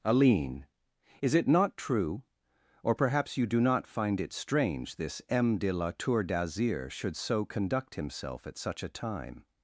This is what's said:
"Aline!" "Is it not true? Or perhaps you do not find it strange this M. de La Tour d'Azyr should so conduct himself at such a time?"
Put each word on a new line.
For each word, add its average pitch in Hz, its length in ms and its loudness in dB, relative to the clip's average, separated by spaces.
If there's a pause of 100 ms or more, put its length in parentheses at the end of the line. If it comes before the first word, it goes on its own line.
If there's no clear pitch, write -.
"Aline!" 104 600 4 (560)
"Is 131 120 2
it 160 140 4
not 175 280 4
true? 104 480 -2 (600)
Or 113 120 2
perhaps 143 400 0
you 123 100 2
do 117 140 2
not 127 260 2
find 104 340 0
it 82 120 -4
strange 92 640 -2
this 78 320 -6
M. 120 300 2
de 95 140 0
La 87 260 -2
Tour 117 260 0
d'Azyr 85 680 -2
should 87 260 -6
so 107 280 -2
conduct 107 520 -4
himself 71 520 -8
at - 100 -12
such - 240 -6
a 90 60 -8
time?" 65 580 -10 (180)